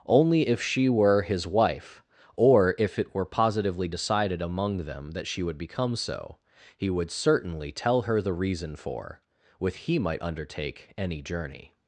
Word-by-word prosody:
Only 160 -2 +5
if 120 0 +1
she 130 0 +2
were 100 -4 +5
his 100 -4 -2
wife, - - 0 0.3
or - - +7
if - - 0
it - - -3
were 95 -1 -1
positively 100 -4 0
decided 90 +1 -1
among 90 +1 -3
them 75 0 -11
that - - -7
she 90 - -3
would 85 -3 -4
become 120 - -3
so, 115 - -6 0.4
he 100 - -2
would 85 -2 -2
certainly 85 - 0
tell 120 +9 +1
her 110 -2 +1
the 100 -2 -2
reason 90 -3 -4
for - - -10 0.4
with 95 0 -2
he 165 +1 -1
might 80 - -2
undertake 80 -3 -8
any 85 -6 -5
journey. 70 -2 -9
95 Hz, 165 wpm, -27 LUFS, 85-110 Hz, 0.4 s, or